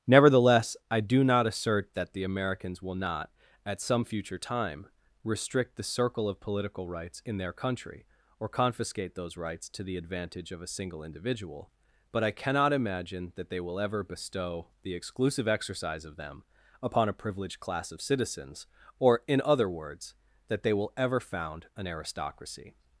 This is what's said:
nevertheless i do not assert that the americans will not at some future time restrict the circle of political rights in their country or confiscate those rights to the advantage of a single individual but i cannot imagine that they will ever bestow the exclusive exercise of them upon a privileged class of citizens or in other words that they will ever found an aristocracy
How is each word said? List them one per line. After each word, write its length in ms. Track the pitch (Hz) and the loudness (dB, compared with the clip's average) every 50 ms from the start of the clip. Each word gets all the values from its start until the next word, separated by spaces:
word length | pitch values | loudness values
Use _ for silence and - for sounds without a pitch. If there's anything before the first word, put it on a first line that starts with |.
| _ | _
nevertheless 680 | - 123 139 143 151 135 127 120 123 120 117 113 - - - _ _ | 10 10 12 12 12 10 10 8 8 8 6 4 2 -10 -12 _ _
i 100 | 113 113 | 0 0
do 240 | 107 104 123 135 135 | 2 4 4 6 6
not 220 | 131 123 123 117 | 6 6 6 4
assert 460 | 110 - - - 113 107 101 92 _ _ | 2 -2 -2 0 2 2 2 0 _ _
that 200 | 95 90 - - | -6 -6 -4 -4
the 100 | 95 95 | -4 -4
americans 580 | 92 95 95 95 95 95 - - 92 90 - | -2 -2 -2 -2 -2 -2 -4 -6 -8 -8 -8
will 140 | 95 92 92 | -8 -8 -6
not 340 | 92 98 90 82 78 - _ _ _ _ _ _ _ _ | -4 -2 -2 -4 -4 -6 _ _ _ _ _ _ _ _
at 160 | 101 101 - | -8 -6 -6
some 220 | - - 123 120 117 | 0 0 0 0 0
future 360 | - 113 104 95 - 95 90 | -2 -4 -6 -6 -6 -10 -10
time 480 | - - 123 120 110 87 73 76 98 - _ _ _ _ _ _ - | -6 -4 -4 -2 -2 -4 -4 -10 -14 -18 _ _ _ _ _ _ -4
restrict 520 | 110 110 - - - - 131 120 - _ | -2 -2 -2 -4 0 0 0 0 0 _
the 80 | - 101 | -8 -8
circle 440 | - - - 123 123 - - 107 | -4 0 0 0 0 0 -2 -2
of 140 | 104 95 _ | -2 -2 _
political 460 | - 110 101 101 101 101 - - 92 | -4 -4 -2 -2 -2 -4 -6 -8 -8
rights 340 | 87 87 82 85 87 - - _ | -6 -6 -8 -8 -10 -12 -12 _
in 140 | 123 107 | -6 -4
their 160 | 95 92 87 - | -4 -4 -4 -6
country 520 | - - 127 127 - - - - - - _ _ _ _ _ _ _ | -4 -2 -2 -2 -4 -6 -14 -14 -16 -20 _ _ _ _ _ _ _
or 100 | 113 107 | -8 -4
confiscate 640 | - - 127 123 117 - 113 - - 107 95 90 _ | 0 2 2 2 2 -2 -6 -4 -4 -6 -6 -6 _
those 240 | 92 87 82 - | -8 -8 -8 -6
rights 320 | 90 82 82 82 85 - - | -6 -6 -6 -6 -8 -10 -14
to 140 | - - 98 | -10 -8 -6
the 140 | 92 92 | -4 -6
advantage 540 | 90 82 82 92 90 87 82 - 90 85 - | -6 -6 -6 -6 -6 -6 -6 -8 -12 -10 -10
of 100 | 92 82 | -10 -10
a 60 | 85 | -10
single 360 | - - - 95 90 87 80 78 | -10 -8 -6 -6 -6 -6 -8 -10
individual 680 | 82 76 73 87 123 127 107 101 82 73 73 - _ _ _ _ _ _ _ _ _ | -10 -12 -6 -4 -4 -4 -4 -6 -10 -12 -14 -14 _ _ _ _ _ _ _ _ _
but 120 | - 113 110 | -2 0 0
i 80 | 107 | 0
cannot 420 | 104 - - 139 135 143 143 143 143 | 0 -2 -2 0 4 4 4 4 4
imagine 580 | 139 120 104 92 90 87 - 95 90 90 87 - | 2 0 0 -2 -4 -6 -6 -8 -8 -8 -8 -8
that 160 | - 90 _ | -10 -8 _
they 80 | 92 90 | -6 -6
will 200 | 87 87 87 95 | -4 -4 -2 -2
ever 240 | 104 101 107 104 95 | -2 -2 -2 -4 -4
bestow 680 | - 90 - - - - 95 90 87 87 85 82 _ _ _ | -6 -8 -10 -10 -8 -6 -4 -4 -4 -4 -8 -10 _ _ _
the 140 | _ 95 90 | _ -8 -8
exclusive 520 | 90 - - _ - 127 143 139 - 117 | -6 -8 -10 _ 0 0 2 2 0 0
exercise 560 | 110 107 101 - - 95 - 95 82 80 80 78 | 0 0 0 -2 -6 -6 -6 -6 -6 -6 -6 -10
of 120 | 80 73 | -12 -12
them 300 | 76 73 71 71 - - _ _ _ _ _ _ _ | -12 -12 -12 -12 -14 -18 _ _ _ _ _ _ _
upon 260 | - 120 - 120 110 | -6 0 2 2 2
a 120 | 104 98 - | 2 0 -4
privileged 400 | - 110 95 98 98 90 - - | -6 -6 -6 -4 -8 -8 -8 -10
class 320 | - - 90 82 85 - | -8 -4 -4 -4 -6 -6
of 100 | 82 80 | -12 -10
citizens 640 | - - 139 131 117 - - - 69 67 73 - - _ _ _ - - _ | -2 -2 0 0 0 -4 -4 -10 -12 -12 -14 -16 -18 _ _ _ -20 -20 _
or 240 | _ - 123 117 - _ | _ 6 6 6 6 _
in 120 | - 143 131 - | 2 2 2 4
other 240 | 143 151 127 110 92 | 4 4 4 4 0
words 460 | 87 82 78 73 73 - - - _ _ _ _ _ _ _ | 0 -6 -10 -12 -12 -14 -16 -18 _ _ _ _ _ _ _
that 160 | _ 110 101 - | _ -4 0 2
they 100 | 117 107 | 2 2
will 180 | 101 104 - _ | 2 0 -2 _
ever 220 | 131 131 127 127 123 | -2 0 2 0 -2
found 480 | - - - 90 82 78 80 80 - - _ | -2 -4 -6 -6 -4 -6 -8 -10 -14 -16 _
an 80 | - 98 | -8 -6
aristocracy 880 | 90 85 80 78 - - - 73 73 - - - - - 69 64 - _ _ _ _ _ _ | -6 -6 -6 -8 -8 -6 -6 -6 -6 -8 -10 -14 -14 -14 -14 -16 -20 _ _ _ _ _ _